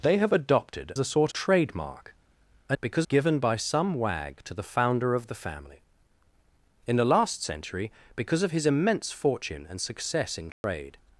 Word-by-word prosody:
They 190 - +5
have 215 +1 +3
adopted 140 -4 +1
a 135 - +2
sort 150 +3 +2
trademark, 100 - 0 0.5
a - - +3
because 165 +1 -1
given 145 +2 +4
by 115 -3 +2
some 155 - +1
wag 85 - -4
to - - -11
the - - -7
founder 125 0 +1
of 120 -2 -2
the - - -9
family, 70 -5 -12 1.0
in 120 0 +2
the 120 - +5
last 220 - +3
century 90 +7 -6 0.2
because 165 +3 0
of 200 - +2
his 160 -1 0
immense 165 +8 +3
fortune 80 - -2
and 90 0 -10
success - - -2
in 80 - -11
trade. 80 -6 -7
125 Hz, 165 wpm, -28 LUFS, -, 1.0 s, They